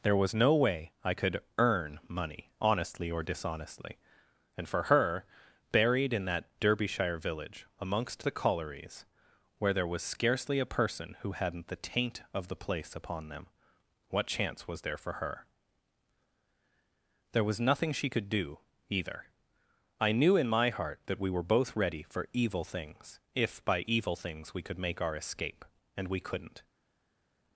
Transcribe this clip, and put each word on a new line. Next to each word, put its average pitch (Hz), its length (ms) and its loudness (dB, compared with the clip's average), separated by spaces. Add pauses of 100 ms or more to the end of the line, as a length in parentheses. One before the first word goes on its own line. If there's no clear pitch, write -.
There 104 120 6
was 98 180 4
no 120 220 6
way 92 380 2 (100)
I 92 100 2
could 92 280 0 (160)
earn 90 500 2
money, 82 420 -6 (100)
honestly 87 520 2
or 82 100 0
dishonestly. 80 760 -6 (600)
And 85 100 -6
for 87 160 0
her, 95 420 4 (460)
buried 123 420 4
in 98 120 0
that 87 220 -2 (120)
Derbyshire 101 600 2
village 80 480 -6 (120)
amongst 101 440 -2
the 139 80 0
collieries, 80 760 -2 (540)
where 101 140 4
there 92 140 2
was 85 140 -2
scarcely - 560 -2
a 131 80 0
person - 560 -2
who 98 120 -4
hadn't 85 340 -4
the - 80 -6
taint - 480 -4 (100)
of 92 140 -4
the 92 80 -6
place - 400 -6
upon 80 340 -8
them 73 180 -12 (600)
what - 180 0
chance - 400 -4
was 85 140 -6
there 76 160 -4
for - 160 -6
her? - 320 -6 (1900)
There 110 140 4
was 107 160 0
nothing 143 320 2
she - 160 -2
could 107 180 -2
do, 92 320 -2 (300)
either. - 380 -4 (760)
I 107 100 4
knew 143 240 6
in 139 140 4
my 117 240 4
heart 76 340 -6
that 95 140 -2
we 98 100 0
were 90 140 0
both 113 340 2
ready 82 320 0
for - 240 -4
evil 98 320 0
things, - 540 -10 (160)
if - 320 -2
by 90 140 2
evil 107 360 0
things 80 380 -10
we 90 80 -4
could 87 160 -6
make 87 240 -2
our 80 120 0
escape. - 480 -8 (340)
And 98 100 -4
we 92 140 -2
couldn't. - 420 -8 (920)